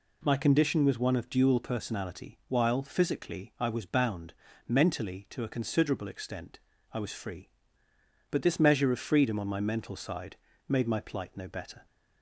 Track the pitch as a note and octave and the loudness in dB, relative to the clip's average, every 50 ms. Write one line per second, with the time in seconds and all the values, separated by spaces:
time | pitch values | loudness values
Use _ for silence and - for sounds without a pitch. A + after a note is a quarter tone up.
0 | _ _ _ _ - D3+ C#3 C3+ - C#3+ C#3 C#3 C#3+ - - D#3+ C#3+ C#3 B2 A2 | _ _ _ _ 0 0 0 4 4 4 6 6 4 4 2 4 4 4 2 2
1 | B2 B2+ B2+ B2 A2+ _ - B2+ C3 C3+ C3 A#2+ - - B2+ A2+ - - A#2 G2+ | 0 2 2 0 -2 _ 2 4 4 4 4 2 0 -2 -4 -4 -4 -4 -4 -2
2 | F#2+ F2+ - - - - - _ _ _ B2+ B2 A#2 A#2 A#2+ C3+ C3+ - - - | -2 -4 -6 -10 -14 -14 -16 _ _ _ 0 2 2 2 0 -2 -4 -4 0 0
3 | F3+ E3 D3 - - - F2 F2+ G2 - _ _ B2 A#2+ A2 A#2 G2+ - - B2+ | 0 0 0 -6 -6 -8 -8 -8 -8 -12 _ _ -4 -2 -2 -4 -6 -2 -2 0
4 | B2+ A#2 G2 E2+ E2 E2 - _ _ - - - _ - A#2 C3+ D#3 F3+ - - | 0 0 -2 -6 -10 -14 -16 _ _ -20 -20 -20 _ 0 2 4 4 4 2 0
5 | A2+ F#2+ F#2 F#2+ G2+ _ - - A#2 A2 - A#2+ A#2 - - E3 D#3+ C#3+ C3+ - | -6 -6 -6 -10 -12 _ -8 -8 -8 -6 -6 -8 -8 -2 0 0 2 2 0 -4
6 | G#2 G2 F#2+ - - - G#2+ F2 E2+ - - - _ _ _ _ _ _ - A2+ | -4 -10 -10 -10 -10 -10 -10 -10 -10 -14 -18 -20 _ _ _ _ _ _ -8 -6
7 | G#2 G2+ - - - A2+ F2+ E2+ - _ _ _ _ _ _ _ _ _ _ _ | -6 -6 -8 -10 -10 -10 -10 -12 -16 _ _ _ _ _ _ _ _ _ _ _
8 | _ _ _ _ _ _ - C#3+ B2+ F3 E3 - D#3 D3 D3 C3 C#3+ C3 B2 - | _ _ _ _ _ _ -4 0 0 0 2 6 6 6 6 6 4 2 2 0
9 | - - D#3 D3+ C#3+ A2+ G#2+ G#2+ G2+ G2+ G2 G2+ G2+ G#2 A2 A2+ - - G2+ - | 0 2 4 4 4 4 2 -2 -2 -2 -2 -2 -2 -2 -2 -2 -4 -6 -12 -10
10 | - - F#2 F2 F#2 F#2+ - _ _ _ _ _ _ - C#3 C3 A#2+ A2+ A2+ G#2+ | -8 -8 -8 -8 -8 -10 -16 _ _ _ _ _ _ -2 0 0 2 2 0 -2
11 | - - - G#2 F2+ - _ G2 F#2+ F2 - F#2 E2 - - - - _ _ _ | -2 -4 -6 -6 -6 -6 _ -10 -10 -8 -8 -10 -10 -10 -16 -20 -20 _ _ _
12 | _ _ _ _ | _ _ _ _